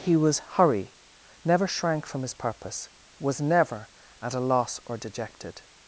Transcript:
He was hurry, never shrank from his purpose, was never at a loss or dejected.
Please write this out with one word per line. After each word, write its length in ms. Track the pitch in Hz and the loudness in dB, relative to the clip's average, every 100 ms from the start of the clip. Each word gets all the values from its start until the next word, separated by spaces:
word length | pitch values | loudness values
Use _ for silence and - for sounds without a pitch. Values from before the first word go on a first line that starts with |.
He 160 | - 165 | 4 4
was 220 | 156 147 | 4 2
hurry, 560 | - - 175 107 92 - - - - - | -2 4 4 4 -4 -14 -20 -20 -20 -8
never 240 | 160 175 190 | 0 2 2
shrank 400 | - 170 156 - | -2 -2 -2 -4
from 140 | 135 | -8
his 120 | 131 | -8
purpose, 560 | - 117 - 107 - - - - - | -6 -8 -6 -12 -12 -14 -20 -20 -6
was 220 | 139 135 | -4 -2
never 480 | 147 175 147 107 110 - - - | 2 4 2 -2 -14 -20 -20 -12
at 100 | 120 | -6
a 60 | 127 | -4
loss 400 | 127 127 117 - | 2 2 0 -8
or 120 | - 113 | -10 -10
dejected. 680 | 113 104 110 - 90 - - - | -8 -10 -10 -10 -16 -16 -20 -20